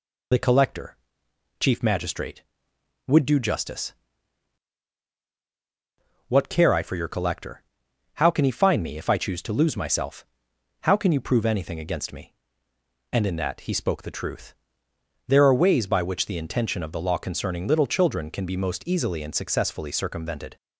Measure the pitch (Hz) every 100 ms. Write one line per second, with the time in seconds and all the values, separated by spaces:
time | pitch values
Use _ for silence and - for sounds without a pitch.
0 | _ _ _ 127 - 123 135 - - _
1 | _ _ _ _ _ _ 139 120 117 92
2 | 85 - 69 - _ _ _ _ _ _
3 | - 151 131 147 110 80 - - - _
4 | _ _ _ _ _ _ _ _ _ _
5 | _ _ _ _ _ _ _ _ _ _
6 | _ _ _ 127 - - 160 85 85 90
7 | 82 98 87 85 - 60 _ _ _ _
8 | _ - 170 165 139 - 196 139 80 76
9 | - 104 - 87 - 110 160 104 76 -
10 | 69 - _ _ _ _ _ _ - 202
11 | 185 147 - 123 110 107 85 82 80 80
12 | - 69 - _ _ _ _ _ _ _
13 | _ 120 104 82 71 - - - - 82
14 | - - 80 67 - _ _ _ _ _
15 | _ _ - 139 143 127 180 151 98 98
16 | 90 90 - 90 82 135 117 95 80 82
17 | 90 85 - 85 95 87 98 156 139 -
18 | 175 110 78 - 92 92 95 90 - 180
19 | 120 82 76 - - - - - 76 -
20 | 92 - 82 73 69 - _